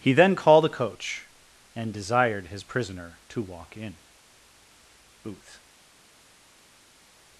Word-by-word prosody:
He 135 - +3
then 180 +6 +7
called 160 -1 +7
a - - +1
coach, 115 -10 -7 0.5
and 115 -2 -8
desired 105 -1 -1
his 100 +1 -14
prisoner 90 -10 -8
to 120 - -7
walk 90 -1 -16
in. 110 -6 -14 1.3
Booth - - -17
110 Hz, 105 wpm, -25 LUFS, 95-125 Hz, 1.3 s, then